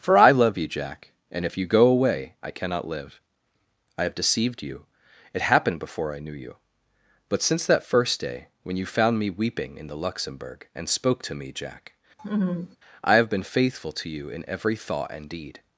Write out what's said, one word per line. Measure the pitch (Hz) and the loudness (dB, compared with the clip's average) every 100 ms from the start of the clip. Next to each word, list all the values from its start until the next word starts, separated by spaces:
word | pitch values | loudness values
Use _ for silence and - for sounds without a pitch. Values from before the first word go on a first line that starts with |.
For | - 196 | 6 8
I | 208 | 10
love | 135 117 98 | 8 4 2
you, | 78 | -4
Jack, | - 71 73 - _ _ | -4 -4 -6 -10 _ _
and | 87 | -6
if | 85 - | -4 -4
you | 90 | 2
go | 107 | 6
away | 123 127 127 76 67 _ | 8 6 2 0 -6 _
I | 71 | -14
cannot | - 92 87 71 | -8 -4 -4 -4
live. | 78 69 - _ _ _ _ _ _ _ - | -8 -10 -18 _ _ _ _ _ _ _ -4
I | |
have | 87 | -4
deceived | 87 85 - 120 120 | -2 -2 0 -2 -4
you; | 69 67 _ _ _ - - | -10 -12 _ _ _ -20 -8
it | - | -4
happened | - 131 123 82 | 4 4 4 -4
before | - - 78 | -8 -6 -6
I | 71 | -6
knew | 76 | -10
you, | 73 62 - _ _ _ _ _ _ _ | -10 -12 -16 _ _ _ _ _ _ _
but | 101 | -2
since | - 165 - | 0 0 2
that | 170 | 2
first | - 123 123 - | 4 2 2 -4
day | 73 62 - _ | -6 -8 -14 _
when | - | -6
you | 92 95 | -4 -2
found | - 113 113 | 2 2 2
me | 104 | -2
weeping | 90 113 - 67 69 | -2 -4 -2 -8 -10
in | |
the | 78 76 | -12 -6
Luxembourg | 90 - - 67 65 64 - | -6 -6 -10 -10 -12 -14 -16
and | - 85 | -12 -6
spoke | - 127 127 | -2 0 0
to | - | -4
me, | 73 67 | -10 -10
Jack, | - 69 60 - _ _ _ 208 202 185 175 175 _ _ - | -10 -12 -14 -20 _ _ _ -6 -2 -2 -2 -8 _ _ -8
I | - | 4
have | 110 113 | 4 4
been | 95 - | -2 0
faithful | 127 127 - - | 0 0 -2 -10
to | - 82 | -8 -8
you | 78 71 | -8 -8
in | 73 - | -10 -8
every | 90 110 110 | -4 -2 -4
thought | - 73 69 | -4 -6 -4
and | 76 76 | -10 -10
deed. | 82 71 - _ | -12 -12 -16 _